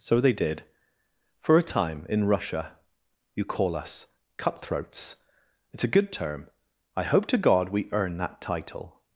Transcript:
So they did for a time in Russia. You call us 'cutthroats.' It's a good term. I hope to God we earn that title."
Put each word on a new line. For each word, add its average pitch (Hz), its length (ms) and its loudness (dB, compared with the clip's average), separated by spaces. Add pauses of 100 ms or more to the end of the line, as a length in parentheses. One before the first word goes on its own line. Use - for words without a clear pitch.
So 120 160 2
they 127 140 4
did 80 300 -2 (760)
for 160 200 4
a 170 40 0
time 80 460 -2
in 107 160 2
Russia. 92 460 0 (640)
You 104 100 -2
call 92 300 0
us - 320 -4 (280)
'cutthroats.' - 840 -4 (560)
It's - 100 0
a 123 40 2
good 196 240 2
term. 76 380 -6 (460)
I 92 80 0
hope 170 240 2
to 247 100 0
God 92 320 4
we 101 220 0
earn 92 260 -2
that 90 240 -6
title." - 600 -8 (120)